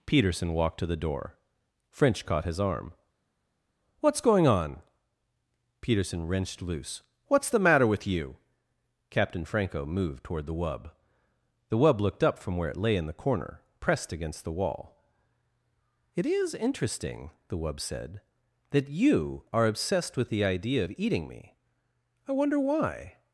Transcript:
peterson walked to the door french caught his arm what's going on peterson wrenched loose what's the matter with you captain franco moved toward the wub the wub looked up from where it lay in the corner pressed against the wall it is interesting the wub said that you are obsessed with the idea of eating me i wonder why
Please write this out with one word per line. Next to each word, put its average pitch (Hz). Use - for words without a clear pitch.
peterson 92
walked 82
to 95
the 85
door 78
french -
caught 82
his 85
arm 85
what's 294
going 196
on 82
peterson 92
wrenched 92
loose 85
what's 277
the 226
matter 156
with 104
you 80
captain 95
franco 87
moved 80
toward 78
the 80
wub 80
the 110
wub 131
looked 101
up 143
from 92
where 82
it 80
lay 110
in 82
the 78
corner -
pressed -
against 78
the 82
wall 80
it 175
is 370
interesting 73
the 92
wub 76
said 71
that 139
you 139
are 113
obsessed 160
with 123
the 104
idea 98
of 90
eating 170
me 62
i 277
wonder 285
why 269